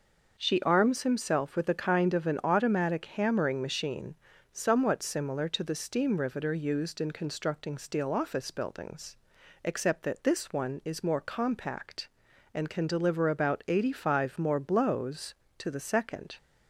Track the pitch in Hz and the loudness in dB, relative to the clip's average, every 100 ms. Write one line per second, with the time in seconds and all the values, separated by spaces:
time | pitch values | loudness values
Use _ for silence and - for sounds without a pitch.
0 | _ _ _ _ - 190 - 175 226 262 | _ _ _ _ 0 2 6 6 6 4
1 | 262 240 - 156 139 - 170 170 - 180 | 0 0 2 2 2 -2 0 0 2 4
2 | 180 175 160 147 160 185 240 196 170 165 | 4 2 0 0 2 4 4 2 2 -2
3 | - - 214 226 147 135 131 - 151 123 | -4 -2 0 2 2 0 -2 -2 -4 -4
4 | 123 - _ - _ - - 233 262 156 | -8 -14 _ -20 _ -4 2 4 4 0
5 | - 156 143 135 160 - 160 151 - 240 | -2 -4 -2 -2 -2 -2 -4 -4 -2 0
6 | 277 185 135 147 156 160 147 147 165 - | 0 2 0 -2 -2 -2 0 0 -2 -4
7 | 156 - 156 - 160 147 151 147 - 156 | -6 -4 -6 -2 -4 -2 -8 -10 -4 -2
8 | 139 185 311 135 - - 117 - 80 - | 0 -2 -2 -4 -4 -6 -6 -6 -12 -12
9 | - - _ _ - - 165 - 185 156 | -16 -18 _ _ -20 -6 -6 0 0 0
10 | 147 - 262 339 - 147 131 139 - 160 | -2 0 0 0 -2 -4 -2 -4 -6 -4
11 | 175 151 - - 240 240 - 127 - - | 0 0 -2 -4 -2 -2 -6 -8 -10 -14
12 | - _ _ _ _ 160 156 - 160 170 | -16 _ _ _ _ -4 -4 -2 0 2
13 | 175 165 156 156 147 - - 180 254 269 | 2 4 0 2 0 0 0 0 0 0
14 | 156 143 135 - 156 147 139 196 254 120 | 2 2 0 -2 0 0 2 2 2 0
15 | 123 147 - - _ _ - 139 - 220 | -2 -8 -12 -16 _ _ -6 -6 0 -2
16 | 226 - - - _ _ | -2 -12 -12 -18 _ _